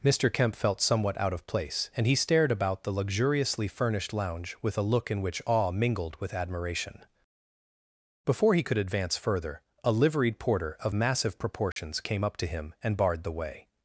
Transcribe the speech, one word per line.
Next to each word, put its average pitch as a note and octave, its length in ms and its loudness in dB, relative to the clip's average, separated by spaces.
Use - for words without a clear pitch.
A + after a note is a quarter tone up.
Mister C3+ 280 4
Kemp A#2 240 2
felt G2+ 260 0
somewhat G#2+ 380 2
out F#2+ 140 0
of E2+ 120 -6
place, - 500 -4
and A2+ 120 2
he C3+ 80 4
stared D#3+ 360 4
about G2 320 0
the G2+ 100 -2
luxuriously G#2+ 720 0
furnished A2 460 -2
lounge F2+ 480 -4
with G#2+ 160 0
a G#2 100 2
look A#2 240 0
in G2+ 100 0
which F#2 240 -2
awe A2 260 2
mingled F#2+ 480 0
with G2 140 -6
admiration. F2 720 -4
Before G3+ 300 4
he E3+ 80 2
could A2+ 160 0
advance G2 360 0
further, E2+ 460 -4
a A#2+ 80 4
liveried B2+ 480 2
porter E2 440 -2
of G#2 120 0
massive A2+ 440 0
proportions - 640 -4
came G2+ 240 -2
up G#2 140 -4
to F#2 80 -4
him D#2 280 -6
and G#2+ 140 0
barred F2 280 2
the E2 80 -4
way. D#2+ 360 -8